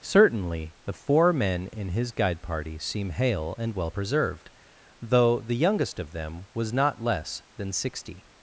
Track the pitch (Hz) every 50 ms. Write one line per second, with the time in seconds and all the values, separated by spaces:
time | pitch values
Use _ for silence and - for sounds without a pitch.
0 | - - - 196 220 170 117 104 92 87 85 80 80 78 - _ _ - 98 -
1 | - - 143 156 170 180 170 143 107 95 92 87 92 98 - 110 101 92 87 110
2 | 123 120 - - 107 92 87 82 - 90 82 78 73 80 78 78 - - - 107
3 | 98 92 76 78 127 127 104 82 78 80 90 - 117 113 104 98 85 82 - 101
4 | 101 98 131 156 135 85 85 - - - - - - - - - - - - -
5 | 120 110 123 123 120 117 120 - 113 113 120 120 147 190 214 190 135 - - -
6 | 82 78 85 82 78 78 82 85 95 - _ 113 117 110 113 131 139 143 - -
7 | 110 120 104 80 73 - - - - _ - - 101 98 95 - - 123 - -
8 | - - 90 92 - - - -